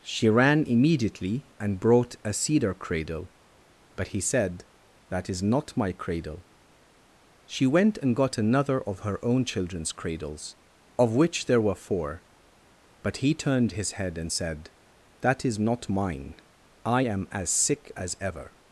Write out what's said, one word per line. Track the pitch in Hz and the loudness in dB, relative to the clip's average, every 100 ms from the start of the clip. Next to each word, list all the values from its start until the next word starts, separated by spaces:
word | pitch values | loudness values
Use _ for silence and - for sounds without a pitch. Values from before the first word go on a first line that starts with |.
She | - - 113 | -8 2 4
ran | 110 135 151 | 6 6 6
immediately | 147 117 147 156 107 - 92 123 - _ | 4 4 6 4 0 -2 -4 -4 -8 _
and | 104 92 | -4 0
brought | 113 120 120 - | 6 6 4 -6
a | 107 | -6
cedar | 101 - 151 101 | -4 0 2 0
cradle; | 92 - 82 80 80 - _ _ _ _ _ _ | -4 -6 -4 -4 -8 -10 _ _ _ _ _ _
but | - 95 | -10 -6
he | 104 | -4
said: | - 135 95 90 - _ _ _ _ | 0 0 0 -4 -16 _ _ _ _
"That | 92 90 | -6 -4
is | 92 | -2
not | 101 131 - - | 2 0 0 -2
my | 98 | -2
cradle." | 90 - 85 76 80 - _ _ _ _ _ _ _ _ _ | -4 -6 -6 -8 -14 -18 _ _ _ _ _ _ _ _ _
She | _ - 131 | _ 0 4
went | 160 214 208 | 6 4 2
and | 135 | 0
got | 120 135 - | 2 0 2
another | 107 131 139 131 | 2 2 2 -2
of | - 95 | -4 -4
her | 107 95 | -4 -2
own | 120 127 | 0 0
children's | 123 104 87 87 80 | 0 -2 -4 -4 -6
cradles, | - 90 80 78 76 - - _ _ _ - | -6 -6 -6 -8 -10 -14 -18 _ _ _ 0
of | 120 | 2
which | 113 170 - | 4 2 0
there | - 120 | 0 2
were | 107 | 2
four; | 92 - 95 73 80 _ _ _ _ _ _ _ _ | -2 -4 -4 -2 -8 _ _ _ _ _ _ _ _
but | 104 - | -8 -2
he | 135 | 0
turned | 156 147 131 117 | 0 0 2 0
his | 87 98 | 0 -6
head | - 92 82 | -4 -6 -4
and | 82 | -6
said: | - 85 78 80 _ _ _ _ _ | -4 -6 -8 -12 _ _ _ _ _
"That | 120 135 | -2 0
is | 135 107 | -2 0
not | 107 120 - | 0 0 -2
mine; | 95 98 71 71 - - _ _ _ | -2 0 -4 -10 -16 -20 _ _ _
I | 113 123 | -2 0
am | 127 98 - | 0 -2 -4
as | 104 92 | -6 -2
sick | - - 147 - - | -2 0 -2 -6 -10
as | 92 - | -8 -6
ever." | 98 76 65 - _ | -6 -8 -16 -20 _